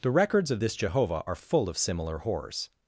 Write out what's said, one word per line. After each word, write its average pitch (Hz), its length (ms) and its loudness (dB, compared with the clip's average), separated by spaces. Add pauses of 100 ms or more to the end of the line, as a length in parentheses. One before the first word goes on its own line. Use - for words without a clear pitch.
The 127 100 0
records 190 380 4
of 113 120 0
this 110 160 0
Jehovah 95 500 0
are 90 80 -4
full 127 340 0
of 82 80 -4
similar 82 420 -2
horrors. 80 520 -6 (160)